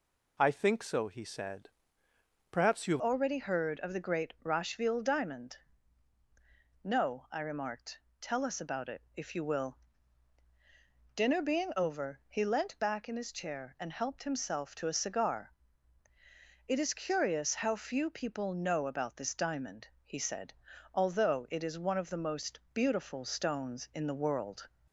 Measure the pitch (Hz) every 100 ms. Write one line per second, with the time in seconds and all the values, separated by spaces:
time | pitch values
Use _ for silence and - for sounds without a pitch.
0 | _ _ _ - 139 147 202 220 - 135
1 | 107 113 107 - 98 98 - _ _ _
2 | _ _ _ _ _ 175 196 226 - 147
3 | 233 254 269 277 196 180 160 156 180 190
4 | 180 165 160 - 160 160 175 - 226 233
5 | 233 294 196 131 123 - _ - _ _
6 | _ _ _ - - - _ _ 190 247
7 | 156 123 - 160 156 147 131 120 - -
8 | _ _ - 240 269 - 151 135 127 110
9 | - - 156 175 151 143 135 - _ _
10 | _ _ _ _ _ _ _ - _ _
11 | - - 226 339 294 311 370 190 170 147
12 | 139 139 _ - 208 240 392 - 208 214
13 | 220 233 240 - 165 139 131 - 170 -
14 | 240 277 285 269 - 151 143 - 160 160
15 | 196 214 208 117 - _ _ _ _ _
16 | _ _ - - - - - 262 302 -
17 | - 381 240 156 147 - 220 214 - 254
18 | 311 - 240 - 196 180 180 170 139 131
19 | 123 - 135 - 165 151 123 104 - _
20 | _ 143 - 95 95 - - - - 185
21 | 190 180 208 135 123 165 160 165 175 190
22 | 175 170 160 151 - - _ - 226 -
23 | - 135 127 - 170 143 131 123 - 156
24 | 151 139 147 139 104 98 - _ _